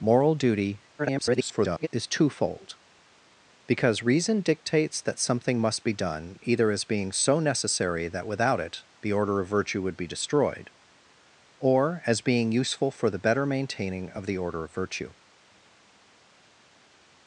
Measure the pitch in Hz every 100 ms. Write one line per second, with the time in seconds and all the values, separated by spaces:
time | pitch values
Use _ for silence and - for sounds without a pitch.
0 | 104 123 147 156 131 104 98 101 _ -
1 | 143 135 - - - - 98 82 160 120
2 | - - 151 - 87 85 - - _ _
3 | _ _ _ _ _ _ - 120 131 104
4 | 117 143 175 220 175 156 - 156 156 -
5 | - - - 123 - 123 113 - 120 104
6 | 92 78 85 95 - 117 110 101 - 107
7 | 95 - - 151 151 131 104 - 92 85
8 | 85 90 98 104 120 113 82 - - _
9 | 107 101 104 98 90 104 95 104 92 82
10 | 85 87 - 147 107 - - _ _ _
11 | _ _ _ _ _ _ 135 131 147 175
12 | - 113 - 120 113 117 127 - 135 -
13 | 113 95 110 120 143 135 135 - 98 92
14 | 92 - 98 95 87 82 80 - 92 -
15 | 64 - _ _ _ _ _ _ _ _
16 | _ _ _ _ _ _ _ _ _ _
17 | _ _